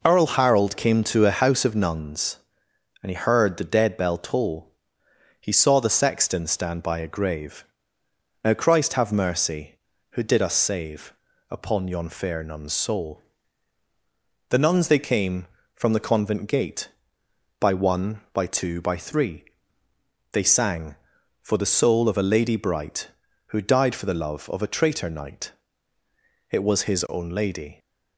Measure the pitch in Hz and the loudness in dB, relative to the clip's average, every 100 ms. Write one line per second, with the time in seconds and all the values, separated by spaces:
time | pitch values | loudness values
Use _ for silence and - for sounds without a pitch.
0 | 165 180 160 - 127 107 101 - 117 113 | 4 4 4 4 4 4 4 0 2 2
1 | 107 113 104 92 131 131 120 107 92 80 | 2 4 4 4 2 4 0 0 0 -2
2 | 76 76 - - _ _ _ _ _ _ | -8 -6 -8 -8 _ _ _ _ _ _
3 | 98 90 - 120 104 87 85 110 110 90 | -10 -2 2 4 4 0 0 2 2 0
4 | 90 87 - 127 107 80 - _ _ _ | -2 -2 -4 -2 -2 -4 -12 _ _ _
5 | _ _ _ _ - - - 139 113 - | _ _ _ _ -2 2 4 4 2 2
6 | 139 - - 90 82 - 87 85 85 82 | 0 0 -2 -2 -4 -4 -4 -4 -4 -4
7 | 80 - 98 80 76 - _ _ _ _ | -6 -2 -2 -2 -8 -14 _ _ _ _
8 | _ _ _ _ 113 107 - 165 143 - | _ _ _ _ 0 2 4 4 2 0
9 | 110 104 92 85 - 78 73 _ _ _ | 0 2 0 0 -4 -6 -10 _ _ _
10 | _ - 110 113 92 - - 95 78 76 | _ -8 0 2 2 0 -2 -4 -6 -12
11 | - _ _ _ _ 92 - 104 92 90 | -18 _ _ _ _ -12 -2 -2 -2 -4
12 | 85 - 95 82 80 78 73 - - 107 | -6 -6 -6 -4 -8 -10 -8 -6 -4 -4
13 | 80 71 _ _ _ _ _ _ _ _ | -6 -12 _ _ _ _ _ _ _ _
14 | _ _ _ _ _ 127 156 180 170 143 | _ _ _ _ _ 2 4 2 4 2
15 | - 117 95 92 90 _ _ _ 117 110 | 2 0 0 -4 -10 _ _ _ 0 0
16 | - 110 101 104 98 139 90 - - _ | 2 0 2 -4 -2 -2 -2 -8 -14 _
17 | _ _ _ _ _ _ 104 95 95 90 | _ _ _ _ _ _ 0 4 2 2
18 | 98 107 _ - 90 - 90 87 90 87 | -2 -6 _ -4 -2 -4 -4 -2 -2 -4
19 | - 151 120 78 _ _ _ _ _ _ | -4 -2 -2 -6 _ _ _ _ _ _
20 | _ _ _ 107 92 - 110 85 78 - | _ _ _ -2 2 2 2 -2 -8 -14
21 | _ _ _ _ - 104 98 - 123 113 | _ _ _ _ -2 -2 0 2 4 4
22 | 117 101 95 110 117 110 98 80 76 - | 2 2 2 2 2 0 -2 -4 -4 -10
23 | - _ _ _ _ 107 101 131 131 - | -12 _ _ _ _ -6 2 2 2 -2
24 | 95 85 76 73 - 90 104 - 160 147 | -4 -2 -4 -6 -8 -6 -4 0 0 0
25 | 87 80 71 - - _ _ _ _ _ | -6 -8 -12 -12 -16 _ _ _ _ _
26 | _ _ _ _ _ 104 101 101 - 92 | _ _ _ _ _ -2 0 0 0 -2
27 | 87 90 85 92 104 82 73 - _ _ | -2 -6 -6 -4 -4 -4 -12 -16 _ _
28 | _ | _